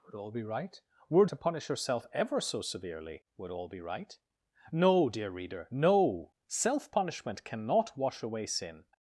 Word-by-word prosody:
Would - - -18
all 105 +1 -9
be 120 0 -5
right? 110 - -6 0.3
Were 185 +7 +9
To 180 - -4
punish 165 -3 -2
herself - - -1
ever - - +1
so - - -2
severely, 80 0 -8
would 90 0 -10
all 90 0 -7
be 95 0 -12
right? 85 - -9 0.5
No, 180 +2 +6
dear 105 -3 -5
reader, 90 -1 -9
no! 175 +10 +4
self 290 -2 +1
punishment 190 -7 -2
cannot 145 - 0
wash 135 -1 -2
away 110 -2 -5
sin. 80 -4 -4
115 Hz, 165 wpm, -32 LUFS, -, 0.5 s, Were